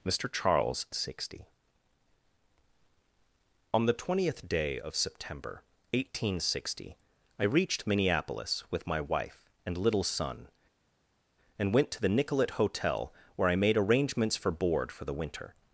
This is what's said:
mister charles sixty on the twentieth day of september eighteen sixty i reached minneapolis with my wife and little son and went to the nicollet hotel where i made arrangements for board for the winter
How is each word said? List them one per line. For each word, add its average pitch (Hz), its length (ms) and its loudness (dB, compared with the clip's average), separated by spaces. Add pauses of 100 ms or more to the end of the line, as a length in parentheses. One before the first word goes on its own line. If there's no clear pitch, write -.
mister - 240 0
charles 65 640 2
sixty - 560 -10 (2250)
on 113 120 4
the 117 80 4
twentieth 175 560 -2
day 76 280 0
of 76 200 -8
september - 680 -8 (300)
eighteen 110 480 -2
sixty - 560 -6 (420)
i 104 60 2
reached 151 420 0
minneapolis 87 840 0
with - 160 -4
my 82 120 0
wife 73 460 -4 (200)
and 87 120 -4
little 101 260 2
son - 460 -6 (1080)
and 101 160 2
went 143 160 4
to - 100 -10
the 98 80 2
nicollet 131 440 2
hotel 73 600 0 (240)
where 90 140 4
i 90 60 4
made 107 200 6
arrangements 113 600 2
for - 140 0
board 80 400 0
for - 140 -12
the 76 100 -4
winter - 400 -6 (180)